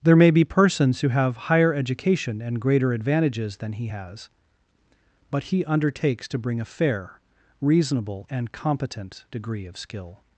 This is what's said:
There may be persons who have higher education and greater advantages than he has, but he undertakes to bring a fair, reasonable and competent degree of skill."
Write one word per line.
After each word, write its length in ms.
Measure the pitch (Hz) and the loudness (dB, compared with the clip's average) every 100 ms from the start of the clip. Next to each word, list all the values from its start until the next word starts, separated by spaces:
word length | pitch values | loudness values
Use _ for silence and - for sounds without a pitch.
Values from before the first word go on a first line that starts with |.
There 120 | 160 | 6
may 160 | 165 170 | 8 8
be 120 | 160 | 6
persons 580 | 160 - 190 - 135 127 | 4 4 2 4 0 2
who 80 | 143 | 0
have 360 | 131 131 117 | 0 0 -2
higher 300 | - 165 165 | 0 4 4
education 680 | 143 127 127 185 190 - 110 | 0 -4 -2 0 0 -2 -8
and 180 | 120 120 | -6 -2
greater 320 | 127 139 127 | 2 2 2
advantages 640 | 117 110 156 156 113 107 - | -2 -2 0 0 -2 -6 -6
than 160 | 110 | -8
he 140 | 104 | -8
has, 440 | 117 104 92 104 - _ _ _ _ _ _ _ _ _ _ | -8 -8 -12 -16 -20 _ _ _ _ _ _ _ _ _ _
but 160 | 139 | -6
he 200 | - 185 | -2 -2
undertakes 640 | 151 156 147 - 151 117 - | 0 0 0 0 -2 -2 -6
to 100 | 131 | -6
bring 220 | 120 117 | -4 -4
a 40 | |
fair, 560 | 113 - 160 104 90 - _ _ _ _ | -6 -2 -2 -2 -6 -20 _ _ _ _
reasonable 680 | 139 165 143 135 104 98 - | 2 2 2 -2 -4 -8 -8
and 240 | 127 120 | -6 -6
competent 720 | - 156 143 131 - 95 - _ | -4 -4 -2 -4 -8 -14 -16 _
degree 360 | 120 107 107 92 | -10 -6 -8 -8
of 120 | 90 | -14
skill." 460 | - 107 87 92 _ | -12 -12 -12 -18 _